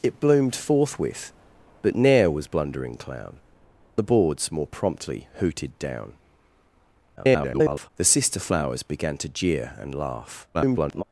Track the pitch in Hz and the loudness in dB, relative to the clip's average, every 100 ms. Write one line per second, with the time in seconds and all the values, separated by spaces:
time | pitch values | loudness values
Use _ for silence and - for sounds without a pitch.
0 | 123 - 147 143 135 - - 147 143 - | -2 2 4 4 4 -2 0 2 2 -2
1 | 71 - - _ _ _ _ _ 104 104 | -6 -6 -16 _ _ _ _ _ -2 4
2 | 131 135 90 73 69 82 71 67 64 60 | 6 6 4 0 -4 -4 -4 -6 -8 -10
3 | - 64 50 - _ _ _ _ _ - | -12 -12 -14 -18 _ _ _ _ _ -6
4 | 104 117 82 71 - 78 73 - 98 - | 4 4 4 2 -4 -4 -6 -2 -4 -4
5 | - 62 - - 90 - 71 - 71 60 | -8 -10 -12 -2 -2 -2 -10 -8 -8 -8
6 | 52 - _ _ _ _ _ _ _ _ | -12 -18 _ _ _ _ _ _ _ _
7 | _ - 131 127 95 131 151 147 - - | _ -2 2 2 2 2 2 0 -10 0
8 | 87 143 - - - 85 71 64 - 78 | 2 2 0 -4 -2 0 0 -4 -6 -4
9 | 80 71 - - 92 73 60 - 62 69 | -4 -4 -8 -2 0 0 -4 -10 -10 -6
10 | 71 60 58 - - 85 135 120 73 - | -6 -6 -12 -18 -6 0 2 2 -2 -4
11 | - | -10